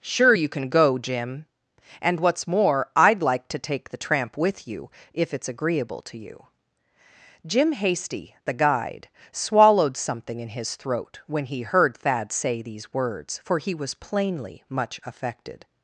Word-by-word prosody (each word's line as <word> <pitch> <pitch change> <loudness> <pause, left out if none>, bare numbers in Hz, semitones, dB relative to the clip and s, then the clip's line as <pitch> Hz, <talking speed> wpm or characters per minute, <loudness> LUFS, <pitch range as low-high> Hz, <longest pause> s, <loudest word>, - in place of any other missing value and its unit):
"Sure 250 0 +6
you 160 -10 +3
can 135 -3 -6
go, 150 -5 +5
Jim; 130 +4 -6 0.5
and 175 -1 0
what's 175 -1 +1
more, 175 -8 +2
I'd 195 +4 +7
like 125 -3 0
to - - -4
take 145 -4 -6
the - - -11
tramp 135 -5 -1
with 185 +5 -1
you, - - -10 0.2
if 170 -3 -2
it's 135 - -5
agreeable 130 -1 -3
to - - -14
you!" 110 -2 -16 1.0
Jim 275 - +3
Hasty, 185 -6 -3
the - - -2
guide, - - 0 0.2
swallowed 210 -10 +6
something 115 0 -5
in 115 - -9
his 115 0 -6
throat, 125 -4 -6
when 150 -1 -3
he 130 -2 -7
heard 150 -6 +3
Thad 110 -3 -1
say 115 -2 -2
these 110 -2 -13
words, 125 -5 -4
for 180 -3 0
he 185 +4 -4
was 140 -4 -6
plainly 195 - -5
much - - -5
affected. - - -10
145 Hz, 165 wpm, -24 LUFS, 125-180 Hz, 1.0 s, I'd